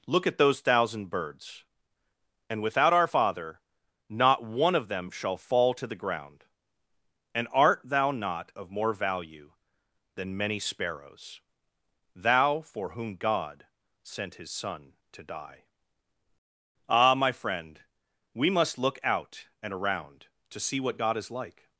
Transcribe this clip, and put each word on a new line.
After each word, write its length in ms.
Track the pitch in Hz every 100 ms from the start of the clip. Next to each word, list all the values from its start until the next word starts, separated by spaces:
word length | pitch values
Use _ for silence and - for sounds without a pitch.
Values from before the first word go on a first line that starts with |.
| -
Look 180 | 175
at 140 | 180 -
those 220 | 143 131
thousand 440 | - 120 117 113 95
birds 580 | 92 78 69 - - _ _ _ _ _ _ _ _ _
and 140 | 110
without 280 | 110 135 151
our 160 | 175
Father 560 | 170 151 110 87 80 80 _ _ _ _ _
not 360 | 107 131 135
one 300 | 113 117 165
of 140 | 170 101
them 220 | 98 90
shall 260 | - 98 92
fall 380 | - 123 123
to 120 | 123 120
the 120 | 104
ground: 460 | 101 82 71 71 _ _ _ _ _ _ _ _ _
and 120 | 117 117
art 280 | 135 151 196
thou 280 | 127 139 139
not 400 | 131 98 85 87
of 160 | - 90
more 240 | 101 110
value 600 | 101 98 92 82 78 71 _ _ _ _ _ _
than 220 | - 95 95
many 240 | 104 104
sparrows, 800 | - - 87 76 71 - - - _ _ _ _ _ _ _
thou 460 | 92 110 127 143 151
for 300 | 156 107 92
whom 260 | 95 113 92
God 500 | 110 104 76 73 - _ _ _
sent 320 | - - 95 -
His 160 | 80
Son 420 | - 107 80 69 _ _
to 140 | -
die? 400 | 78 82 73 69 _ _ _ _ _ _ _ _ _ _ _ _ -
Ah, 280 | 117 127 135
my 160 | 135
friend, 480 | 120 110 90 80 78 _ _ _ _ _
we 140 | 113 156
must 300 | 185 156 -
look 220 | 131 -
out 440 | 131 98 76 - - _
and 140 | 107
around 520 | 95 98 92 73 69 - _ _
to 100 | 107
see 180 | - 135
what 200 | 131 110
God 200 | 110 113
is 140 | 101
like. 380 | 120 98 _ _